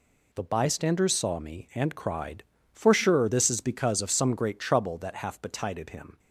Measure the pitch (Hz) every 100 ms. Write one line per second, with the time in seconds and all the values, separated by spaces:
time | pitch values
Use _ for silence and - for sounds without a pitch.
0 | _ _ _ - 92 110 139 - 160 170
1 | 190 - 104 82 78 85 - 117 147 -
2 | 107 82 71 80 _ _ _ - 220 214
3 | 196 160 113 123 - 117 - - 123 98
4 | 101 - 131 110 110 - - 131 98 82
5 | 92 - 98 - - - 107 87 80 80
6 | 71 - _